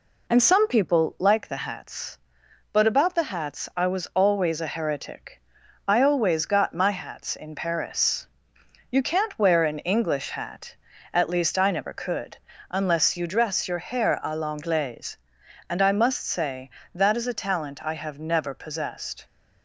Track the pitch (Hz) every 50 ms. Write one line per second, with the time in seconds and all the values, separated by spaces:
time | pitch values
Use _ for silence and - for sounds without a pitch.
0 | _ _ _ _ _ _ 233 247 - - 370 269 269 262 - 226 190 - 175 165
1 | 160 - - _ 180 196 214 220 - - 143 135 - 143 117 - - - - -
2 | - - - _ _ _ _ _ _ _ - _ _ _ - 214 214 220 208 269
3 | 320 247 - 349 302 262 202 175 156 147 - - - - _ 175 180 185 185 185
4 | 170 - _ 185 190 208 202 202 185 165 160 151 165 147 - 165 160 151 147 143
5 | - - - - _ - - _ _ _ _ _ _ - _ _ _ - 202 233
6 | 269 285 294 269 226 190 165 160 160 - 202 202 196 - - 170 185 202 196 175
7 | 147 143 123 - - - - - 156 151 156 - - 170 170 165 131 - - -
8 | - - - - - _ _ _ _ _ _ _ _ _ _ _ _ _ - 269
9 | 254 - 311 370 427 427 - - 214 185 175 170 165 151 151 - - 175 196 233
10 | 214 175 147 135 - - - 139 120 - - - - - - _ _ _ - -
11 | - - - 175 180 - 180 175 170 - - 190 190 202 185 - - - 139 -
12 | - 185 175 139 120 - - - _ - - - - _ - 190 196 185 170 160
13 | - - - 175 175 165 175 220 240 208 185 - - - 175 170 - - 247 254
14 | 226 180 151 - - 151 156 160 156 151 151 151 151 165 165 156 147 127 113 -
15 | - - - _ _ _ _ _ _ - - - - _ - 185 196 196 202 202
16 | 226 262 262 - - - - - 160 143 131 131 131 - - - - _ _ 175
17 | 196 202 214 233 226 247 233 - - 196 190 170 151 143 143 - - 156 160 156
18 | 165 156 139 143 156 160 165 160 - 139 131 _ - 160 147 160 151 127 - -
19 | - - - - - _ _ _ _ _ _ _